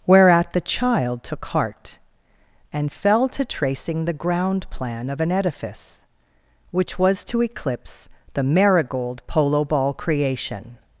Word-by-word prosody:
Whereat 185 Hz, -2 st, +8 dB
the 180 Hz, -, +1 dB
child 150 Hz, -, 0 dB
took -, -, -8 dB
heart -, -, -4 dB, 0.7 s
and 150 Hz, 0 st, -2 dB
fell 215 Hz, -, +3 dB
to 275 Hz, +1 st, -3 dB
tracing 160 Hz, -, -2 dB
the 170 Hz, -2 st, -2 dB
ground 180 Hz, +3 st, -1 dB
plan 120 Hz, 0 st, -6 dB
of 140 Hz, +3 st, -4 dB
an 160 Hz, +2 st, +1 dB
edifice 180 Hz, -5 st, -4 dB, 0.7 s
which 185 Hz, +1 st, -1 dB
was 185 Hz, +1 st, +3 dB
to 235 Hz, 0 st, 0 dB
eclipse 150 Hz, -, -6 dB, 0.2 s
the 140 Hz, -, -1 dB
marigold 135 Hz, -7 st, +2 dB
polo 150 Hz, -2 st, +2 dB
ball 140 Hz, -2 st, 0 dB
creation. 135 Hz, -6 st, -3 dB
160 Hz, 130 wpm, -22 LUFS, 135-185 Hz, 0.7 s, Whereat